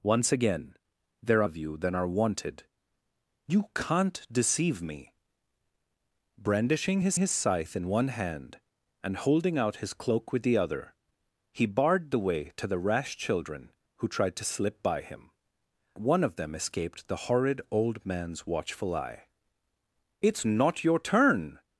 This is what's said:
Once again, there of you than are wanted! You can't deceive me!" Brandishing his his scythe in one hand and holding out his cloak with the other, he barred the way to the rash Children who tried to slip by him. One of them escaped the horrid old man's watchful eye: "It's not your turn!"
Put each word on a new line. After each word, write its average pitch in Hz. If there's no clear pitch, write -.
Once 113
again, 95
there 110
of 82
you 78
than 90
are 90
wanted! 95
You 202
can't 180
deceive 123
me!" 76
Brandishing 120
his 185
his 185
scythe 90
in 90
one 113
hand 87
and 95
holding 160
out 107
his -
cloak -
with 120
the 120
other, 78
he -
barred 143
the 131
way 85
to -
the 95
rash 107
Children 78
who -
tried 95
to -
slip -
by 78
him. 64
One 151
of 101
them 78
escaped -
the -
horrid 127
old 110
man's 87
watchful 85
eye: 65
"It's 208
not 117
your 160
turn!" 127